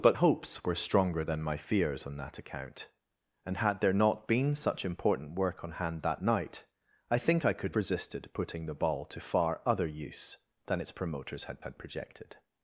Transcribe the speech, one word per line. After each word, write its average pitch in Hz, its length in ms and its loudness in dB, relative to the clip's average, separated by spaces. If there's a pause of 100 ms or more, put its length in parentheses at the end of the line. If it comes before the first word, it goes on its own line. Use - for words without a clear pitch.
But - 160 8
hopes - 520 2
were 87 120 0
stronger 90 480 2
than 78 180 -2
my 78 140 -2
fears 78 500 0
on 71 120 -8
that 69 200 -10
account, - 540 -10 (540)
and 95 120 -4
had 101 240 2
there 98 120 4
not 107 340 2
been 131 280 2
such - 280 0
important 85 520 0
work 92 280 -2
on 82 100 -8
hand 82 280 -4
that 82 220 -2
night 101 440 0 (440)
I 120 80 4
think 165 280 2
I 101 80 4
could - 220 -4
resisted 92 580 0
putting 82 340 -4
the 76 80 -6
ball 73 300 0
to - 140 -8
far 82 460 0
other 113 200 2
use - 520 -4 (300)
than 90 120 2
its 78 140 -4
promoters 71 520 -4
had 67 160 -10
had 69 160 -12
projected. - 600 -12 (260)